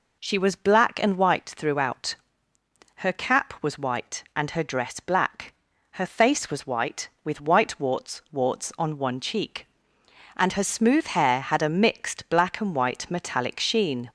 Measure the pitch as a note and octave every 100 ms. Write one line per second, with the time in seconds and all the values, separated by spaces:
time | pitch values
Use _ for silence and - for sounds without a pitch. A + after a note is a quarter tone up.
0 | _ _ - G3+ F#3+ F#3 G3 G#3+ A#3+ -
1 | G#3 F#3 F#3 D#3+ - - D3+ C#3+ C3 -
2 | - - _ _ _ _ _ _ _ -
3 | F#3+ - - B3+ - - D3+ - C#3 A#2+
4 | - - - - D3 E3 D#3 C3 A#2+ -
5 | - F3+ D3+ - - _ _ _ _ -
6 | F#3 - A#3 D4 - D3 - A#2+ A#2+ -
7 | - _ D3+ D3 D3 F#3 - - C3+ C3
8 | - - _ C#3+ B2+ - - - D#3+ D3
9 | C3 B2+ - G#3 D#3+ - - _ _ _
10 | _ - - - F#3+ G3 G3 - A3+ D4
11 | - F3 C#3 B2 C3 D#3 D3+ E3+ A3 -
12 | - - - E3 F3+ - G#3 C#3+ B2 -
13 | - F3+ - B2+ B2 - - A3+ F#3+ B2
14 | A#2+